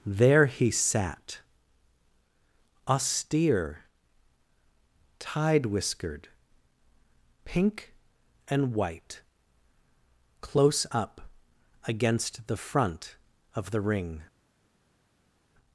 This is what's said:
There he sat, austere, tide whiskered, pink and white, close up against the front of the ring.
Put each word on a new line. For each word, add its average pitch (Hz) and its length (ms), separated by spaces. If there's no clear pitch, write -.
There 127 420
he 123 240
sat, - 680
austere, 131 960
tide 156 480
whiskered, 87 640
pink - 480
and 139 260
white, 87 480
close - 520
up - 280
against 117 600
the 110 80
front - 600
of 101 180
the 110 100
ring. 90 400